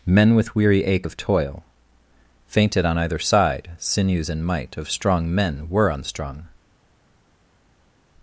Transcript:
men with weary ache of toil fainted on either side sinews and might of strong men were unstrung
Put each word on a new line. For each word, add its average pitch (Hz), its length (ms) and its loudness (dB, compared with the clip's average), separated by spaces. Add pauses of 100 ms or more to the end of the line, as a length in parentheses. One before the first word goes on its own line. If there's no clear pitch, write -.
men 104 280 6
with 110 220 2
weary 104 280 4
ache 92 240 0
of 80 120 -8
toil 76 460 -2 (800)
fainted 104 400 0
on 85 140 0
either 82 200 -2
side 85 600 0
sinews 90 500 -2
and 80 160 -4
might 85 320 -6
of 78 140 -10
strong 85 420 0
men 82 360 -2
were 98 200 2
unstrung 73 640 -8 (1700)